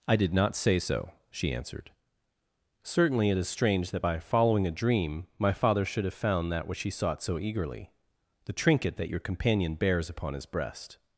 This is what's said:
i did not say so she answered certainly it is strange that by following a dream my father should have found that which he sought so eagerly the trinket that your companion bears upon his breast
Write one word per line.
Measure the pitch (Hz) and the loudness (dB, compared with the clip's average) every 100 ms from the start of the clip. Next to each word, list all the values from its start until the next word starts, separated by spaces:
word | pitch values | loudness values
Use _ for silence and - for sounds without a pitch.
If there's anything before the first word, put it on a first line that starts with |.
| - | 2
i | |
did | 110 95 | 2 4
not | 95 101 | 4 2
say | - 113 90 | 2 2 2
so | - 62 - _ _ | 2 -4 -4 _ _
she | - 80 | -6 -4
answered | 62 - - - _ _ _ _ _ _ _ _ _ | -4 -8 -14 -16 _ _ _ _ _ _ _ _ _
certainly | - - 170 123 104 | -2 2 4 4 4
it | 95 | 4
is | 87 | 0
strange | - 113 95 87 | 0 2 2 0
that | 92 | -2
by | 87 82 | -2 -2
following | - 117 117 107 92 | 0 2 4 4 0
a | |
dream | 80 117 117 80 76 90 _ | 0 0 2 0 -4 -10 _
my | 101 | 0
father | 95 120 101 | 2 2 2
should | 95 - | 0 -2
have | 95 | -4
found | - 110 92 85 | -2 -2 0 0
that | 85 82 | -4 -4
which | 92 | -6
he | 101 | -6
sought | - 87 78 | -4 -4 -4
so | - 85 | -4 -4
eagerly | 107 110 78 58 98 _ _ _ _ _ | -4 -4 -6 -8 -14 _ _ _ _ _
the | - | -10
trinket | - - 147 87 82 | 0 2 4 0 -4
that | 85 | -6
your | 85 | -4
companion | - 90 117 107 85 | -4 -2 0 2 0
bears | 80 98 90 80 | 0 0 0 -2
upon | 82 76 | -8 -8
his | 71 | -8
breast | - 85 62 - - - _ | -6 -6 -6 -10 -20 -20 _